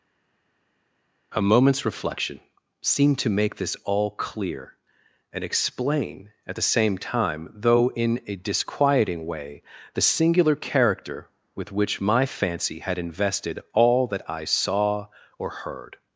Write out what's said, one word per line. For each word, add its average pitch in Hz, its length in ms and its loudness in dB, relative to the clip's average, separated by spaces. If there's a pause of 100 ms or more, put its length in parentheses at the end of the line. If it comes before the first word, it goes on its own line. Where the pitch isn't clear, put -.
(1300)
A 107 60 0
moment's 123 460 4
reflection 73 540 -6 (420)
seemed 143 360 2
to 117 120 0
make 104 240 2
this - 300 -6
all 101 260 0
clear 82 640 -6 (580)
and 90 100 -6
explain 104 840 -4 (160)
at 92 120 -8
the - 80 -4
same 110 340 2
time, 85 560 -4
though 120 380 4
in 117 360 0
a 101 100 -6
disquieting 95 880 0
way, 73 340 -8 (320)
the - 80 -4
singular 165 540 4
character 101 760 0 (260)
with 92 160 -6
which 101 300 0
my 110 240 4
fancy 87 540 -4
had 90 200 -4
invested 85 640 -4 (140)
all 120 340 4
that 104 220 -4
I 80 160 -6
saw 104 640 0 (300)
or 92 120 -6
heard. 65 480 -10 (180)